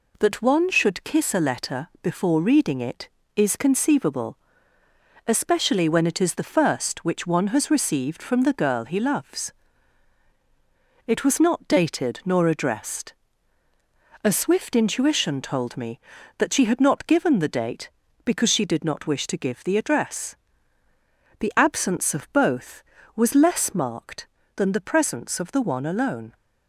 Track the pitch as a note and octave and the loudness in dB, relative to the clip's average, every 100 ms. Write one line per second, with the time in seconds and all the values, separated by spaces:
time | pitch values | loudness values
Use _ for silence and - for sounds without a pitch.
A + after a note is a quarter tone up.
0 | _ _ G#3 - A#3+ D4 F4+ - G#3+ F3+ | _ _ 0 2 2 2 2 2 0 -2
1 | - D#4 - F#3+ D3 B2 - C3 D#3 _ | -2 0 0 0 0 -2 -6 -8 -8 _
2 | F3+ - F#3+ D#3+ F3+ D4 A3 C3 A#2+ - | -6 -2 0 2 4 4 2 -4 -6 -8
3 | - _ _ - G#3 - C#4 C4 - C#4+ | -16 _ _ 0 0 2 0 2 2 2
4 | D#3 C#3 A2+ - _ _ _ _ _ _ | 2 -2 -8 -10 _ _ _ _ _ _
5 | _ _ - A3 - E4+ - G3+ E3 E3 | _ _ -4 -4 0 0 2 2 2 2
6 | E3 - F3+ - - - G3+ B2 - - | 2 0 -2 -2 -2 2 2 0 -4 -4
7 | E3 - F3 F3 G3 C#4 - D4+ - C#3+ | -4 -4 -2 0 2 -2 0 0 0 -2
8 | B2+ E3 - B3 C4+ - C#3+ B2 A#2 F3+ | -4 -8 -2 0 0 0 0 0 -4 -4
9 | B3+ C4+ - - - _ _ _ _ _ | -2 -4 -6 -12 -12 _ _ _ _ _
10 | _ _ _ _ _ _ _ _ _ _ | _ _ _ _ _ _ _ _ _ _
11 | - A#3 C#4 - E4+ D#4 - G3 E3+ - | -4 0 0 2 2 2 0 2 2 -2
12 | B2+ A2+ F3+ F3+ E3 D#3 C#3+ A2 - - | -4 -4 0 2 2 2 -2 -4 -6 -12
13 | - _ _ _ _ _ _ _ _ _ | -14 _ _ _ _ _ _ _ _ _
14 | _ - G#3+ F3 - F4+ - A#3+ A3 - | _ -2 -2 0 0 0 2 0 2 2
15 | C#4 - - C#3 - C3+ B2 - A#2 A#2 | 0 0 -2 -4 -4 -4 -4 -6 -8 -10
16 | _ - - - - - G#3+ B3 C4+ A3+ | _ -20 -20 -4 0 2 2 4 2 2
17 | - E4 F#4 A#3 D#3 B2+ A2+ - - _ | 2 2 4 2 2 -2 -4 -8 -16 _
18 | _ _ - A3+ A3 - F#3+ D#3+ E3 - | _ _ -4 0 2 2 0 -2 -2 -4
19 | - C#3 - D#3 C3+ B2 - G3+ - D4 | -4 -4 -4 -6 -6 -4 -2 -2 0 -2
20 | - - - - _ _ _ _ _ _ | -2 -8 -12 -14 _ _ _ _ _ _
21 | _ _ _ _ G#3+ - D4+ - - F3+ | _ _ _ _ -2 2 2 0 -4 -2
22 | - D3+ - C#4+ G#3+ B2 - - _ _ | -2 -4 -2 0 2 0 -8 -20 _ _
23 | - - A#3 C#4 E4 - - F#3 B2+ A2+ | -14 -2 2 4 4 2 -4 -2 -4 -6
24 | - - - _ _ - G3 F#3 - D#4+ | -14 -18 -20 _ _ -4 -2 -2 0 0
25 | D4 A#2+ - - F3 C#4 G#3+ B2+ D3 G3 | 0 -4 -8 -8 -4 -2 -2 -2 -2 -2
26 | C4 B2 A2+ _ _ _ | -2 -4 -10 _ _ _